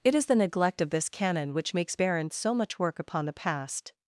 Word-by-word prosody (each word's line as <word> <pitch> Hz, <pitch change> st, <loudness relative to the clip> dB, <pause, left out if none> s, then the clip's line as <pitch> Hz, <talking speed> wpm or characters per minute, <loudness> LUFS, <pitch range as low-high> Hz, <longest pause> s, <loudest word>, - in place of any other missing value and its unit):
It 255 Hz, +3 st, +6 dB
is 300 Hz, -2 st, +4 dB
the 260 Hz, -, +5 dB
neglect 180 Hz, -3 st, +3 dB
of 165 Hz, -, +1 dB
this 160 Hz, 0 st, 0 dB
canon 165 Hz, -8 st, -1 dB
which 160 Hz, +3 st, -2 dB
makes 175 Hz, -1 st, 0 dB
barren 170 Hz, -4 st, +1 dB
so 225 Hz, +6 st, 0 dB
much 220 Hz, -4 st, -1 dB
work 175 Hz, -3 st, -1 dB
upon 160 Hz, -4 st, -3 dB
the 150 Hz, -, -4 dB
past. 145 Hz, -5 st, -4 dB
175 Hz, 235 wpm, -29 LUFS, 160-195 Hz, -, It